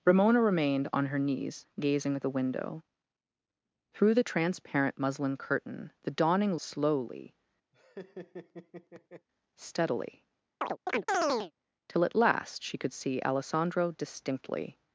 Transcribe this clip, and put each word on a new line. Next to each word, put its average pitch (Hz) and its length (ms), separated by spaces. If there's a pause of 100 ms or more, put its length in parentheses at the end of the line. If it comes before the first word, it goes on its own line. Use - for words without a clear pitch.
Ramona 202 380
remained 143 500
on 139 160
her 139 120
knees, 135 480 (120)
gazing 143 360
at 139 80
the 135 80
window. 131 540 (1080)
Through 214 220
the 240 80
transparent 160 760
muslin 135 400
curtain - 540 (120)
the 147 80
dawning 175 480
slowly, 139 760 (2250)
steadily, - 720 (1600)
till 170 160
at - 120
last - 500
she - 120
could - 160
see 131 320
Alessandro 160 680
distinctly. - 840 (180)